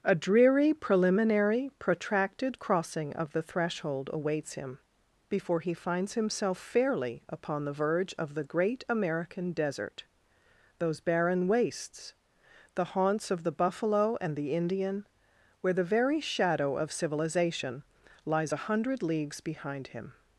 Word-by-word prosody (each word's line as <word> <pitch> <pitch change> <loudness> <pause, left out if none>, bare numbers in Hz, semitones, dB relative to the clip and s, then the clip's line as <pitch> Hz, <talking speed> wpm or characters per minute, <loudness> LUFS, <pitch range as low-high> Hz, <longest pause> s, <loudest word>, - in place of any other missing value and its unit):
A 195 - +5
dreary 255 - +7
preliminary, 210 +1 +4
protracted 200 +7 0
crossing 165 -5 -1
of 165 -3 -5
the 160 -1 -1
threshold 160 -5 -3
awaits 155 0 -3
him 130 0 -10 0.5
before 180 -4 0
he 170 +1 -3
finds 180 +4 -3
himself 215 -4 0
fairly 240 - 0
upon 150 -2 -5
the 145 - -4
verge 160 +5 0
of 160 -3 -5
the 155 0 -3
"great 180 - 0
American 180 -4 -1
desert," 150 -5 -4 0.7
those 160 -3 -1
barren 175 +1 +2
wastes, 230 +4 -1 0.6
the 180 +1 -3
haunts 195 +3 +2
of 185 -4 -2
the 170 - 0
buffalo 210 - +2
and 170 -5 -3
the 145 +1 -2
Indian, 190 +4 -1 0.6
where 185 -1 +2
the 185 0 +2
very 245 - +3
shadow 170 - +1
of 155 -1 -3
civilization 160 -4 -1 0.4
lies 155 -1 0
a 150 - -5
hundred 225 +1 0
leagues 155 -3 -2
behind 140 -5 -7
him. - - -13
175 Hz, 135 wpm, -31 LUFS, 155-205 Hz, 0.7 s, dreary